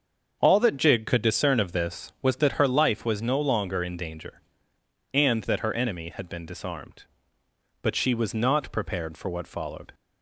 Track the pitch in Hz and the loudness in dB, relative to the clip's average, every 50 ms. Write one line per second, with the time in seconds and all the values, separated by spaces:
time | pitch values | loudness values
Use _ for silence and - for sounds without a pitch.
0 | _ _ _ _ _ _ _ _ - 147 180 208 220 233 147 - - 156 127 113 | _ _ _ _ _ _ _ _ 6 6 6 6 6 2 2 4 4 4 4 4
1 | 110 - - 117 107 117 - - - 143 135 120 101 87 90 90 85 85 - - | 2 0 0 2 2 2 2 4 2 4 4 2 0 0 0 -2 -2 -2 -4 -10
2 | - - _ _ - 131 123 - 151 139 - - 143 131 127 143 156 135 107 - | -16 -18 _ _ -2 -2 2 2 0 0 4 2 2 4 4 2 2 2 0 -2
3 | - 117 107 101 113 117 131 147 147 143 123 107 101 92 95 90 87 90 90 87 | -2 -2 -2 0 0 -2 -2 0 0 0 0 0 0 -2 -2 -4 -2 -4 -4 -6
4 | 90 80 80 78 - - - - _ _ _ _ _ _ _ _ _ _ _ _ | -6 -8 -8 -10 -12 -14 -16 -16 _ _ _ _ _ _ _ _ _ _ _ _
5 | _ _ - 139 147 135 117 113 107 - 107 - - 110 - - 127 117 92 85 | _ _ 0 2 2 2 2 0 0 0 -2 0 0 -2 -2 -2 -2 -4 -4 -6
6 | 82 85 - - 98 85 92 85 85 82 87 - - 92 85 78 - - - - | -8 -10 -8 -10 -10 -8 -8 -10 -8 -10 -10 -8 -6 -8 -6 -8 -10 -14 -20 -20
7 | - _ _ _ _ _ _ _ _ _ _ _ _ _ _ _ - 113 - - | -20 _ _ _ _ _ _ _ _ _ _ _ _ _ _ _ -2 -2 -2 0
8 | - 131 123 113 117 101 - 110 113 127 143 151 139 - - 113 98 - - 90 | 0 0 2 2 0 -2 0 0 0 2 2 0 -2 -2 -4 -4 -4 -2 -4 -4
9 | 82 80 80 - - 95 87 87 82 - - 87 80 76 76 80 - - - _ | -4 -6 -8 -8 -8 -6 -6 -6 -8 -8 -8 -8 -8 -6 -8 -12 -14 -18 -20 _
10 | _ _ _ _ | _ _ _ _